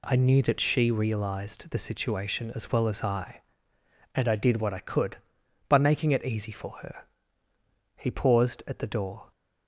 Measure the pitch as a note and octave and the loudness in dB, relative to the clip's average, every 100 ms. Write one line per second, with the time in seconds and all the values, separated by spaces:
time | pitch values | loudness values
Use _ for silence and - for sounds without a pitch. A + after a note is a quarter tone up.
0 | - B2+ C3 C3+ B2 - - - A#2+ A2 | 2 2 6 6 4 0 0 2 2 2
1 | A2 G#2+ G2+ G2 G2+ - - G#2+ - A2+ | 0 0 -2 -4 -8 -12 -6 -4 -4 -4
2 | - G2 G2 - A2+ A2 - A#2+ A2+ G2+ | -2 -2 -4 -6 -6 -6 -2 0 2 0
3 | G#2 G2 - - _ _ _ _ _ _ | -4 -4 -8 -16 _ _ _ _ _ _
4 | _ - A#2+ G#2+ B2 A2 G#2+ F#2+ - D3 | _ -2 0 2 2 2 -2 -4 -4 -2
5 | G2 - _ _ _ _ _ C#3 D3 D3+ | -2 -6 _ _ _ _ _ 4 4 2
6 | D#3 C3+ C3 A2 G#2 - G2+ - - - | 2 0 -2 -6 -8 -10 -12 -12 -14 -16
7 | - _ _ _ _ _ _ _ _ _ | -20 _ _ _ _ _ _ _ _ _
8 | C3+ - C3 A#2 A#2+ - - - G#2+ A2 | -6 0 4 6 4 -2 -12 -8 -4 -4
9 | F#2+ G2 - _ _ _ | -4 -8 -18 _ _ _